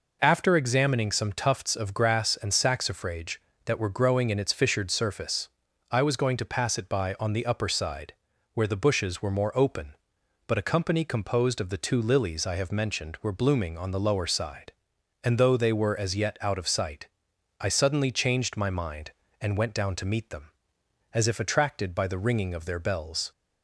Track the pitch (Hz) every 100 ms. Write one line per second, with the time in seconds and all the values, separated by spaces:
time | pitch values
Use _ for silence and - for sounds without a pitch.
0 | _ _ 143 165 - 170 123 131 139 120
1 | 107 - 107 - 139 135 - - 104 98
2 | 113 113 107 - 104 - 131 127 - 98
3 | 92 85 82 - _ _ - 110 110 98
4 | 127 127 120 104 98 - 127 - 95 -
5 | 110 - 82 - - _ _ _ _ 123
6 | 147 135 135 123 120 - 120 - 98 98
7 | 92 98 110 107 117 117 98 - 87 73
8 | 73 _ _ _ _ - 107 101 147 135
9 | 98 87 101 98 104 127 135 - 76 -
10 | _ _ _ _ - 107 - 165 170 165
11 | 156 117 95 120 123 120 95 98 - 127
12 | 110 135 98 80 - 92 92 104 107 -
13 | 80 - 110 95 127 139 87 82 95 95
14 | 107 101 85 - 78 69 - _ _ _
15 | _ _ 123 117 127 127 117 107 107 101
16 | 98 98 104 - 104 95 85 - 85 76
17 | - _ _ _ _ _ 101 - 139 147
18 | 135 - 131 127 120 - 101 92 82 76
19 | 76 _ _ _ 104 101 113 107 98 92
20 | 98 110 - 76 73 _ _ _ _ _
21 | _ 120 113 110 107 - 143 - 95 87
22 | 95 92 110 117 92 85 82 87 85 90
23 | 76 - - _ _ _